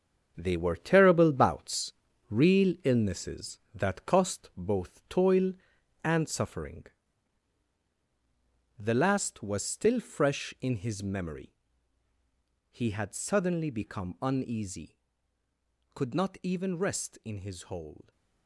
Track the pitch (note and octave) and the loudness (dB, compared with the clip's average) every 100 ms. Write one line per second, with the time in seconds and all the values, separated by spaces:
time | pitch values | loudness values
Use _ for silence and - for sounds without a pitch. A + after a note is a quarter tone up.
0 | _ _ _ - F2+ E2+ F2 E2+ - F#3+ | _ _ _ -6 -2 0 -2 -4 4 8
1 | F#3+ E3+ E3 C3 G#2+ C#2 - - - _ | 8 8 6 6 4 2 -8 -8 -8 _
2 | _ _ _ G#2 E3 F#3+ F#3+ - C3+ A#2+ | _ _ _ 4 6 6 4 2 2 2
3 | G#2 - - D2 - - _ F#2+ G2+ - | 2 -2 -8 -10 -12 -16 _ -4 -4 -4
4 | - F#3 F3+ - - - F2+ G2 F2 - | 2 2 2 -6 -14 -10 -2 -2 -4 -16
5 | _ - F#3+ F#3+ F#3 F#3 _ _ _ _ | _ 0 4 4 0 -4 _ _ _ _
6 | D#3 E3 D#3 - G#2+ - D2 D#2+ - _ | 0 0 0 -4 -6 -6 -10 -12 -20 _
7 | _ _ _ _ _ _ _ _ _ _ | _ _ _ _ _ _ _ _ _ _
8 | _ _ _ _ _ _ _ - G#2+ A#2 | _ _ _ _ _ _ _ -6 0 2
9 | F3+ G3+ - - G2+ G2+ - - A3 B3 | 4 2 -2 -8 -4 -4 -4 0 0 0
10 | - - C#3+ C#3 - - B2+ A#2 A#2 G2+ | -6 0 0 0 -10 -8 -4 -4 -4 -6
11 | G2 F#2+ E2+ C#2 - _ _ _ _ _ | -4 -4 -6 -8 -16 _ _ _ _ _
12 | _ _ _ _ _ _ _ - A#2+ G2+ | _ _ _ _ _ _ _ -4 -4 -4
13 | G#2 - - G3+ F3+ E3+ D#3+ A2 G2+ - | -8 -8 -2 -2 0 -2 -4 -6 -8 -8
14 | F2+ - C3 C3+ B2 A2+ G2 F2 D2+ _ | -8 -4 -2 -2 -4 -6 -6 -10 -16 _
15 | _ _ _ _ _ _ _ _ _ - | _ _ _ _ _ _ _ _ _ -8
16 | C3 D3 F#3+ - F3+ F3+ F#3+ E3+ F#3+ - | -4 -2 -2 -4 -6 -4 -4 -2 -4 -4
17 | - - - G#2 G2 F2+ - F2+ D#2 - | -10 -12 -10 -8 -10 -12 -10 -10 -10 -16
18 | - _ _ _ | -20 _ _ _